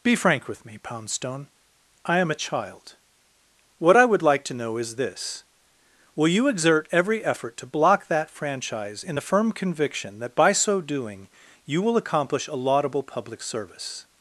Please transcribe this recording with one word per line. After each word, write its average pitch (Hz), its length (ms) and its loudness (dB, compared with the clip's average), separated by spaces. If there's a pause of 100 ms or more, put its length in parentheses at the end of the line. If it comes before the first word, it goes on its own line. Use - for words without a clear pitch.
"Be 240 120 4
frank 160 320 2
with - 180 -12
me, 113 120 -18
Poundstone. 127 680 -10 (580)
I 175 140 2
am 175 120 2
a 151 40 0
child. - 600 -8 (800)
What 175 200 6
I 247 80 8
would 214 160 2
like 143 240 4
to - 80 -8
know 117 240 -4
is 113 180 -6
this: 113 480 -6 (720)
will 156 120 2
you 208 200 4
exert 165 440 2
every 208 320 2
effort 123 340 -4
to 131 100 -14
block 165 400 4
that 160 240 -2
franchise 117 720 -8
in 156 140 -6
the 139 60 -2
firm 214 320 0
conviction 147 680 -4
that 120 160 -10
by 180 180 6
so 196 280 0
doing 117 480 -8 (360)
you 151 160 -2
will 233 160 2
accomplish 147 500 0
a 151 80 -8
laudable 135 480 0
public 113 380 -12
service?" - 680 -10 (140)